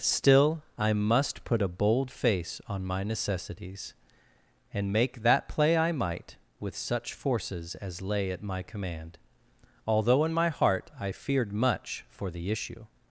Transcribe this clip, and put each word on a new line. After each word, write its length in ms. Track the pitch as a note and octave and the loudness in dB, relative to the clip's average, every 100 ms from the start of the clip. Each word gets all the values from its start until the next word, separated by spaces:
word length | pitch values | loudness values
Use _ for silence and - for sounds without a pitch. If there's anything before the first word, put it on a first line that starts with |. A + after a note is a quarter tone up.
Still 600 | - - C#3 C3+ D3 D#3+ - - | -2 4 6 8 6 0 -10 -2
I 140 | G#2+ | 2
must 500 | G#2+ G#2 A#2+ C#3+ - | 2 4 2 0 -8
put 180 | - A2+ | -2 0
a 60 | G2 | 0
bold 420 | F2+ G#2+ A#2+ C3 | 2 2 4 0
face 500 | - B2 F#2+ E2+ - - | 0 0 2 -2 -10 -6
on 160 | G2 | -4
my 200 | F#2 F#2 | -2 -2
necessities, 920 | G2+ A2 - F#2 - - F#2 G2 - - _ _ _ _ _ _ _ | -2 -2 -2 -4 -4 -10 -10 -10 -14 -16 _ _ _ _ _ _ _
and 180 | G2+ G2 | -4 0
make 300 | G#2+ B2+ - | 2 0 0
that 260 | A2+ C3+ - | 2 2 0
play 300 | - D3+ E3 | 0 2 2
I 140 | E3 | 0
might 460 | D#3 F#2 E2 - - _ _ | 0 -2 -4 -10 -20 _ _
with 160 | G2+ | -8
such 380 | - - A#2+ - | -8 -4 -4 -6
forces 640 | - C#3 A#2 - F2+ E2+ | -6 -2 -2 -2 -8 -8
as 260 | - G2 F2 | -8 -8 -6
lay 300 | F#2+ G#2 G2 | -2 -2 -2
at 100 | F#2 | -4
my 220 | G2+ F#2 | -4 -6
command, 560 | F#2 G#2 F#2+ E2 D#2+ - _ _ _ _ - _ | -6 -6 -6 -6 -10 -14 _ _ _ _ -20 _
although 400 | - A2 G#2+ C3+ | 0 2 4 4
in 80 | D#3+ | 4
my 160 | E3 E3+ | 2 0
heart 400 | - A#2+ F#2+ - C#3 | 2 2 2 -2 -6
I 120 | G2 | -6
feared 420 | - - C#3 G#2+ | -6 -2 0 0
much 500 | G#2 B2 F#2+ - - - | 0 0 0 -6 -12 -14
for 200 | - G2 | -8 -6
the 180 | E2+ F2 | -4 -4
issue. 360 | A2 - - A2 _ _ | -4 -6 -12 -16 _ _